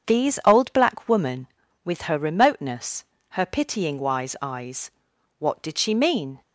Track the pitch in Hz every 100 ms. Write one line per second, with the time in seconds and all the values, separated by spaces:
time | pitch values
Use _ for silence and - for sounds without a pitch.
0 | - 233 269 - - 214 262 262 247 -
1 | - 220 135 127 131 _ _ _ 175 175
2 | - 151 151 175 269 262 139 123 - -
3 | _ _ _ - 180 - 294 220 165 139
4 | 135 131 131 - 139 127 123 127 - _
5 | _ _ _ _ 151 - - - - 220
6 | 311 269 135 135 _